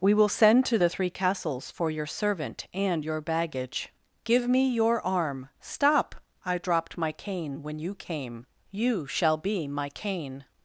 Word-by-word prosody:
We 200 +2 +6
will 210 0 +6
send 225 +5 +6
to 230 -2 +2
the 175 -4 +4
Three 180 +1 -1
Castles 180 -8 -2
for 165 -2 -2
your 155 -1 -3
servant 195 +1 -3
and 185 -4 0
your 155 +1 -3
baggage. 155 -5 -3 0.3
Give 240 +1 +4
me 260 +2 +4
your 230 -1 +2
arm. 155 -8 -1
Stop, 295 +1 +2 0.3
I 180 -1 0
dropped 170 -1 -1
my 160 -2 -1
cane 160 -8 -6
when 150 0 -6
you 180 +6 -5
came. 130 -10 -7 0.3
You 210 - 0
shall 155 +2 +2
be 180 -4 -2
my 145 0 -3
cane." 140 -6 -6
175 Hz, 170 wpm, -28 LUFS, 150-205 Hz, 0.3 s, We